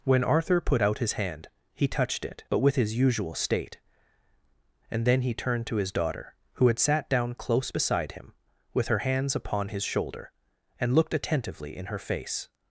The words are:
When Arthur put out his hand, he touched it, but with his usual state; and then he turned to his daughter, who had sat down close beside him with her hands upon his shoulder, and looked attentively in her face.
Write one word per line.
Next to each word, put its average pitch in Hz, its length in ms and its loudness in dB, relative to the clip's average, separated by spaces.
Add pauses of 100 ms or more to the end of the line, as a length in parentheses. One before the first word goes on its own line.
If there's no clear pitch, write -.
When 131 200 4
Arthur 165 360 2
put 123 220 4
out 104 160 2
his 117 160 -2
hand, 82 360 -4 (260)
he 139 120 2
touched - 380 -2
it, - 240 -10
but - 100 2
with 139 160 4
his 110 220 0
usual 110 380 2
state; - 420 -2 (1120)
and 113 160 -2
then 127 160 4
he 123 140 0
turned 120 320 -2
to 120 80 -4
his 95 160 0
daughter, - 440 -4 (180)
who 127 140 4
had 117 120 2
sat 147 280 0
down 120 280 0
close 123 340 0
beside 90 460 -2
him - 200 -14 (400)
with 120 140 0
her 107 120 2
hands 131 380 -2
upon 101 340 -2
his 101 140 -4
shoulder, - 500 -4 (460)
and 123 160 0
looked 160 200 4
attentively 104 600 -4
in 92 100 -8
her 101 120 -6
face. - 500 -6 (220)